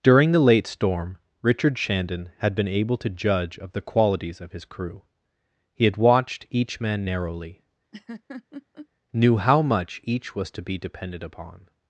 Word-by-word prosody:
During 135 +5 +8
the 170 - +5
late 115 -7 +6
storm 90 -2 -3 0.2
Richard 125 +4 +2
Shandon 90 -5 -3
had 105 -3 -1
been 105 -1 0
able 105 +6 -1
to - - -5
judge 90 -2 -2
of 95 -1 -15
the - - -7
qualities 95 -6 0
of 90 -1 -14
his 85 - -13
crew; 90 -2 -11 0.7
he 115 - +3
had 105 -3 +3
watched 120 +3 +3
each 125 -1 -3
man 105 -3 -3
narrowly, 85 -2 -6 1.5
knew 115 0 +5
how 130 +8 +5
much 110 - -2
each 120 +1 -5
was 95 -2 -5
to - - -12
be 95 0 -6
depended 90 -1 -11
upon. 85 +2 -15
100 Hz, 160 wpm, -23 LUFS, 90-120 Hz, 1.5 s, During